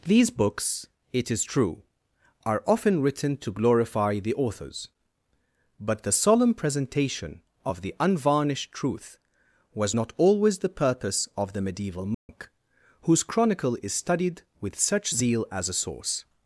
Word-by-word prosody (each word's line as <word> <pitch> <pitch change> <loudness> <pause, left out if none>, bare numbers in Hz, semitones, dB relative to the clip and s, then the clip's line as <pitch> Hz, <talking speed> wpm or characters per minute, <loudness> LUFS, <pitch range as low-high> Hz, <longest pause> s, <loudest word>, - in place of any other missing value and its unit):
These 225 +7 +6
books, 105 -2 -1 0.3
it 125 -1 -1
is 115 -4 +1
true, - - -1 0.6
are 110 -1 -1
often 210 -7 +3
written 140 0 0
to 115 - -7
glorify 110 -1 +2
the 105 +3 -2
authors; 120 -9 -5 0.9
but 110 +1 -3
the 100 -1 +3
solemn 230 +2 +6
presentation 140 - -3 0.2
of - - -5
the 95 - -6
unvarnished 150 -5 +2
truth - - -6 0.6
was 105 0 0
not 115 -1 -2
always 205 +4 +5
the 190 -2 -3
purpose 125 - 0
of 100 -1 -3
the 100 0 -5
medieval 95 -1 -6
monk 110 +4 -9 0.5
whose 165 -1 +4
chronicle 195 - +1
is 100 -1 -4
studied 175 +3 -1 0.2
with 100 -2 -8
such 205 0 +2
zeal 120 -2 +1
as 95 -2 -3
a 90 0 -1
source. - - -3
125 Hz, 140 wpm, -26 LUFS, -, 0.9 s, These